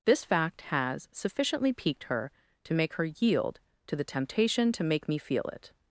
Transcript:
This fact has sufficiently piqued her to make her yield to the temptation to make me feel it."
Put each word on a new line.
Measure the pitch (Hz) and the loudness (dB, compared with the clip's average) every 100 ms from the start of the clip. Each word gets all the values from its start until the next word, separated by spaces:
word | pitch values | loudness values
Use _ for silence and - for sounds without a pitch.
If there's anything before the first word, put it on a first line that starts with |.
This | - 294 | 4 2
fact | - 175 160 - | 2 0 0 -4
has | - 147 127 139 - | -4 0 0 -4 -10
sufficiently | - 196 - 277 302 269 | -8 -4 -2 -2 0 0
piqued | 254 165 - | 0 -2 -4
her | - 120 123 _ _ _ | -4 -4 -4 _ _ _
to | - | -2
make | 165 160 | 0 0
her | - | 0
yield | 165 151 233 143 - - _ _ | -4 0 2 2 0 -6 _ _
to | - | -6
the | 147 | -4
temptation | 143 135 135 - 226 - 233 | -2 -2 -2 0 2 2 0
to | 226 | 2
make | 160 156 - | 0 0 0
me | 151 | -4
feel | - 123 | 0 -2
it." | - - - _ _ | -2 -10 -18 _ _